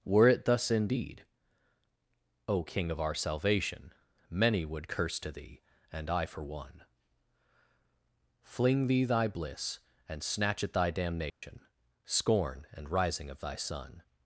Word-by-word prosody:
Were 105 +4 +8
it 125 - +6
thus 120 0 +3
indeed 115 +2 0 1.2
"O - - +1
King 90 -4 -3
of 80 0 -4
our 80 -1 -1
salvation, 80 +6 0 0.4
Many 100 -2 +3
would 75 0 -8
curse - - -2
to - - -7
thee, - - -15 0.3
and 80 0 -7
I 85 -1 +1
for 80 - -10
one! 70 -2 -11 1.6
Fling 130 +2 +2
Thee 130 0 +4
Thy 115 -3 +3
bliss, 85 -7 -5 0.3
and 75 0 -8
snatch 105 +1 0
at 100 - -3
Thy 90 -2 +3
damnation, 85 -3 -5 0.4
Scorn 80 - +2
and 75 -3 -12
rising 90 -5 0
of 70 - -14
Thy - - -6
sun. - - -7
90 Hz, 140 wpm, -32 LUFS, 80-110 Hz, 1.6 s, Were